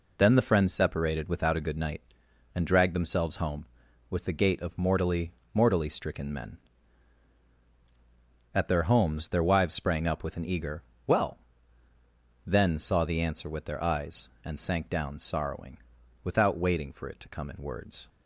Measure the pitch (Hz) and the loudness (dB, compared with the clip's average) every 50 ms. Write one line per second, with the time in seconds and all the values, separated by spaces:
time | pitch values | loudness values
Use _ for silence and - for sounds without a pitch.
0 | _ _ _ - 101 107 127 127 - - 113 101 98 90 - - 95 85 - 82 | _ _ _ 4 6 6 6 6 4 4 4 4 4 4 4 4 2 2 2 0
1 | 82 80 78 78 76 76 87 - 82 80 80 82 76 78 76 78 80 76 76 - | 0 0 0 -2 -2 -2 -2 0 0 0 0 0 -2 -4 -4 -2 -4 -4 -4 -8
2 | _ _ _ _ _ _ _ _ _ _ _ 87 85 - 92 90 92 90 82 90 | _ _ _ _ _ _ _ _ _ _ _ -4 0 4 4 4 4 4 2 0
3 | 85 - - 90 85 82 - - 85 78 73 73 73 - _ _ _ _ _ _ | 0 2 2 0 0 -2 -2 -4 -4 -4 -4 -8 -10 -14 _ _ _ _ _ _
4 | _ _ 92 87 - - 82 - 104 98 90 - 87 82 - - 90 92 95 92 | _ _ -6 -4 -4 -4 0 2 2 2 2 0 -4 -8 -4 -2 0 2 2 2
5 | 90 90 87 85 85 82 _ _ _ _ _ 110 117 117 98 85 76 76 - - | 2 0 0 0 -2 -4 _ _ _ _ _ 2 2 4 2 2 -2 -2 -6 -6
6 | - 80 - - 71 71 73 69 57 52 - - _ _ _ _ _ _ _ _ | -6 -6 -8 -6 -8 -6 -6 -8 -8 -12 -14 -18 _ _ _ _ _ _ _ _
7 | _ _ _ _ _ _ _ _ _ _ _ _ _ _ _ _ _ _ _ _ | _ _ _ _ _ _ _ _ _ _ _ _ _ _ _ _ _ _ _ _
8 | _ _ _ _ _ _ _ _ _ _ - 98 92 - 92 87 80 85 120 120 | _ _ _ _ _ _ _ _ _ _ -2 -2 0 2 2 0 2 4 4 4
9 | 98 80 78 78 - - - 87 82 87 95 95 92 82 - - - - 82 80 | 4 2 0 -4 -4 -2 0 0 2 4 4 4 2 0 -2 -2 -2 0 0 0
10 | 82 85 78 - - 80 - 87 85 - 92 85 76 73 76 78 - _ _ _ | 0 -2 -2 -2 -6 -8 -6 -6 -4 -4 -4 -4 -4 -6 -8 -10 -12 _ _ _
11 | _ - 160 208 - - - _ _ _ _ _ _ _ _ - _ _ _ _ | _ 0 2 2 2 -4 -8 _ _ _ _ _ _ _ _ -20 _ _ _ _
12 | _ _ _ _ _ _ _ _ _ 90 90 104 101 90 80 76 - - 98 87 | _ _ _ _ _ _ _ _ _ 2 2 4 4 4 2 0 0 0 2 2
13 | 82 76 85 80 82 82 78 - - 78 78 76 - - 76 71 87 87 80 73 | 2 2 0 -2 -2 -2 -4 -6 -8 -8 -8 -8 -6 -8 -6 -4 -2 -2 -2 -2
14 | 73 80 - - - - _ _ _ 80 78 73 - - 90 85 - - 92 82 | -4 -6 -10 -10 -12 -14 _ _ _ -8 -4 -4 -2 -2 -2 -2 -2 -2 -2 -2
15 | 76 69 73 73 - - - 78 73 71 67 - - 65 65 - - - - _ | -2 -4 -6 -6 -6 -4 -2 -2 -2 -4 -6 -8 -12 -16 -20 -20 -20 -20 -20 _
16 | - _ _ _ - 92 - 110 107 101 82 85 87 90 87 78 73 67 - - | -20 _ _ _ -8 -2 2 4 2 2 2 2 0 2 2 0 -2 -8 -10 -12
17 | - 67 - _ - - - - 76 73 67 - 69 69 62 58 - - - - | -12 -12 -12 _ -16 -12 -10 -8 -8 -8 -10 -10 -8 -8 -8 -10 -12 -14 -16 -16
18 | - - _ _ _ | -18 -18 _ _ _